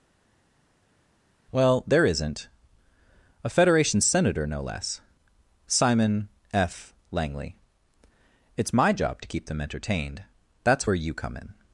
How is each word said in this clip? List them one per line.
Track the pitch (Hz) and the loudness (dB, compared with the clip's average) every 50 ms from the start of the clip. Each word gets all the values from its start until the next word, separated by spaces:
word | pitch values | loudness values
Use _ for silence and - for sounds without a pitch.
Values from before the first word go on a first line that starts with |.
| _ _ _ _ _ _ _ _ _ _ _ _ _ _ _ _ _ _ _ _ _ _ _ _ _ _ _ _ _ - | _ _ _ _ _ _ _ _ _ _ _ _ _ _ _ _ _ _ _ _ _ _ _ _ _ _ _ _ _ -6
"Well, | - 131 131 131 127 127 - | 0 2 4 4 2 2 2
there | - 131 165 165 | 4 4 6 6
isn't. | 107 82 78 78 76 73 - - - _ _ _ _ _ _ _ _ _ _ _ _ _ _ _ _ _ _ - | 4 2 0 -2 -4 -6 -8 -14 -18 _ _ _ _ _ _ _ _ _ _ _ _ _ _ _ _ _ _ -10
A | 117 | -2
Federation | - - 180 180 165 160 147 - - 104 | 2 4 4 6 6 4 2 2 2 0
Senator, | - - - 185 175 107 76 78 76 | 2 2 2 2 2 2 0 0 -4
no | 73 76 71 | -4 -4 -6
less. | 69 62 52 - - - - - _ _ _ _ _ _ _ _ _ _ _ _ _ | -6 -8 -8 -10 -10 -10 -10 -12 _ _ _ _ _ _ _ _ _ _ _ _ _
Simon | - - - 143 123 120 113 110 107 104 104 101 - _ _ _ _ | -4 0 2 2 4 4 4 2 2 0 -2 -4 -6 _ _ _ _
F. | - 101 92 85 - - - - _ _ _ _ | 0 0 0 0 -2 -12 -20 -20 _ _ _ _
Langley. | - 87 80 73 71 71 69 - - _ _ _ _ _ _ _ _ _ _ _ _ _ _ _ _ _ _ _ _ | -4 -4 -4 -4 -6 -8 -10 -12 -14 _ _ _ _ _ _ _ _ _ _ _ _ _ _ _ _ _ _ _ _
It's | - 113 - - | -6 -4 0 2
my | 120 147 196 | 2 2 2
job | 208 117 85 64 65 - | 2 0 -2 -4 -4 -8
to | - | -12
keep | - - 82 - | -8 -8 -8 -6
them | - 78 76 | -6 -6 -6
entertained; | 73 71 - 71 - - 101 85 71 71 71 - - _ _ _ _ _ _ _ _ | -6 -6 -8 -8 -4 -4 -2 -2 -4 -6 -10 -14 -16 _ _ _ _ _ _ _ _
that's | 117 131 135 - | 2 2 2 2
where | - 98 | -2 -2
you | 87 78 80 | 0 -2 -4
come | 71 - - 60 58 | -6 -6 -8 -10 -10
in." | - - - - _ _ _ | -12 -14 -16 -20 _ _ _